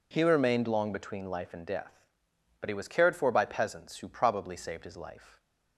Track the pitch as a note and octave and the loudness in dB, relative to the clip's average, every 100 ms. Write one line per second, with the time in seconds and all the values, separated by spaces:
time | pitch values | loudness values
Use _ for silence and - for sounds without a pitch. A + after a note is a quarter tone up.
0 | _ D#3 E3 D#3 B2+ A#2+ A2+ A2 G#2+ G2 | _ 2 4 6 4 2 2 0 0 -4
1 | - G2+ F#2+ F2+ F2 E2+ E2+ F#2 - _ | -8 -10 -6 -6 -6 -12 -6 -6 -8 _
2 | _ _ _ _ _ _ G2+ G2+ F#2+ - | _ _ _ _ _ _ -6 -6 -2 4
3 | F3 - C3 A2 G2+ - G#2+ F2 - - | 4 4 2 4 2 0 -2 -4 -16 -14
4 | F#2+ - A#2+ G2+ F2+ F2 - D#2+ F2 F2+ | -14 2 2 2 -6 -10 -10 -10 -12 -14
5 | D#2 - - _ _ _ _ | -14 -16 -20 _ _ _ _